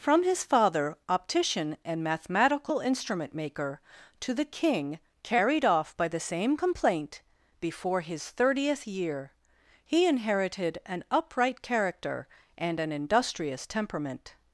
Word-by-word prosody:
From 310 +4 +5
his 370 0 +2
father, 170 - +3
optician 180 - +1
and 165 -1 -3
mathematical 230 - +2
instrument 220 - -2
maker 145 -2 -5 0.4
to 255 - -2
the 300 +4 0
King, 255 - -1 0.2
carried 265 +6 +3
off 160 -9 +3
by 170 - +1
the 165 0 -4
same 195 - 0
complaint 260 - 0 0.4
before 180 +2 -2
his 165 -3 -8
thirtieth 275 0 +2
year, 160 -9 -5 0.5
he 335 +4 +5
inherited 195 - +1
an 180 -2 -6
upright 260 -5 +1
character 200 -7 -2 0.3
and 170 -1 -2
an 155 -1 -2
industrious 145 - 0
temperament. 170 -11 -5
185 Hz, 125 wpm, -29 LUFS, 160-260 Hz, 0.5 s, From